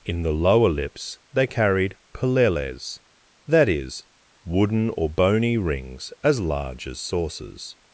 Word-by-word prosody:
In 85 0 -4
the 80 -2 -1
lower 95 +9 +5
lips 75 -3 -6
they 130 - +3
carried 100 -6 +1 0.2
"peleles," 90 - 0 0.5
that 155 -1 +5
is, 65 -3 -3 0.4
wooden 105 +6 +1
or 80 -2 -2
bony 110 +7 +3
rings 65 - -5
as 145 -4 +3
large 70 -7 -5
as 65 -1 -9
saucers. 85 -3 -6
90 Hz, 130 wpm, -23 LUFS, 75-115 Hz, 0.5 s, lower